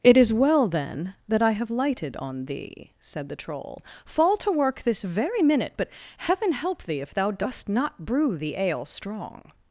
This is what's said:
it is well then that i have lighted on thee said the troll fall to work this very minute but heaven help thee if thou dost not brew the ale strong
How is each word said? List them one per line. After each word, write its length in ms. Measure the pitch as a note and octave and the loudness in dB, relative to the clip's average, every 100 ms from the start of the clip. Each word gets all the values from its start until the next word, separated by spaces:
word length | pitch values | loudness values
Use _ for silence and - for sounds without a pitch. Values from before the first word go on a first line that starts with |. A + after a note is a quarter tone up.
it 140 | B3 A#3+ | 10 8
is 160 | A3+ | 6
well 340 | A3 C#4 D#4 A3+ | 4 4 4 2
then 460 | D#3 C#3 B2 F3+ - - | 0 -4 -6 -8 -10 -2
that 160 | G#3+ | 0
i 80 | A3+ | 2
have 200 | G#3 A3+ | 0 -4
lighted 460 | A#3 C#4+ B3+ D3 - | -2 -2 -2 -6 -6
on 280 | C3+ C3 | -8 -8
thee 460 | C3 C3+ G2 - - _ | -8 -8 -10 -16 -20 _
said 260 | - D#3 C#3+ | -12 -10 -8
the 80 | |
troll 480 | - - D3 - - - - | -10 -8 -10 -10 -14 -18 -20
fall 320 | - - E4 G#4 | -6 2 2 2
to 140 | G#4 | 0
work 320 | D#4+ C4+ - | 2 0 0
this 200 | A#3+ A3 | -2 -2
very 380 | F#3 F3 D#4 A#4+ | -4 -2 -2 2
minute 320 | D4+ D4 D#3+ | 4 4 0
but 140 | - F#3+ - - - | -4 -6 -6 -20 -8
heaven 340 | - F4 G4+ | -2 0 0
help 320 | C4 F4+ F4+ | -2 -4 -4
thee 180 | - C#3+ | -4 -6
if 140 | C#3 | -4
thou 160 | - G3 | -2 -2
dost 360 | G3+ B3+ - - | -2 -4 -4 -2
not 380 | G#3 D4 - | -2 -2 -6
brew 320 | D#3 C4 D4+ E3 | -2 0 0 0
the 180 | D3+ E3+ | -4 -2
ale 280 | F#3+ C3+ | -2 -2
strong 680 | C3 - G3 G#3+ C3+ - - _ _ | -6 -8 -8 -8 -10 -14 -20 _ _